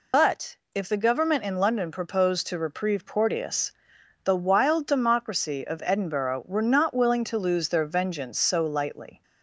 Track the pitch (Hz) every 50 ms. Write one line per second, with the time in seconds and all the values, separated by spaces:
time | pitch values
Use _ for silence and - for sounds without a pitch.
0 | _ _ - 277 320 190 - - - - - _ _ _ _ 196 190 - 214 202
1 | 208 233 240 269 320 320 311 254 202 202 190 185 190 214 240 226 180 165 151 185
2 | 175 - - 190 185 185 185 175 - - 185 165 165 156 - - 214 214 208 208
3 | - - - 214 220 220 170 117 - - - - - - _ _ _ _ - -
4 | - _ _ _ _ 190 190 180 175 185 190 208 247 294 320 330 294 - 285 262
5 | 240 233 233 240 - - 185 - - 156 143 135 - - 165 151 - - 196 208
6 | 196 165 151 139 135 127 131 135 - - 185 214 220 233 254 285 320 302 - 254
7 | 240 240 240 240 233 - 233 220 185 180 175 175 160 - - 160 156 151 170 180
8 | 185 190 175 151 135 123 107 - - - 185 170 160 151 147 147 147 147 - -
9 | - - - _ _ _ _ _